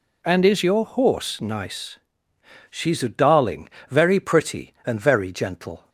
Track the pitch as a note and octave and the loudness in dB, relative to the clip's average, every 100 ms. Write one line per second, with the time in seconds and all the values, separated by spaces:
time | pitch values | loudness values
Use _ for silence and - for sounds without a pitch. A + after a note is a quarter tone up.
0 | _ _ E3+ F3+ F#3 G3+ F3 G#3 A3 - | _ _ -2 2 4 2 0 0 -2 0
1 | B3+ G#2 - - G#2+ G#2+ F#2+ - - - | 0 0 -6 -8 -8 -6 -8 -12 -14 -18
2 | _ _ _ _ _ - _ - D#3+ D3 | _ _ _ _ _ -20 _ -6 -4 -4
3 | A#2+ - C#3 D#3 A2 D2 - - - C3 | -6 2 4 4 2 -4 -14 -20 -2 2
4 | E3+ G3 - E3 - E2 C2 _ - A2 | 2 0 2 0 0 -12 -14 _ -6 0
5 | C3 A#2+ F#2+ F#2 G#2 F2+ - E2 _ | 2 2 0 -6 -8 -8 -14 -16 _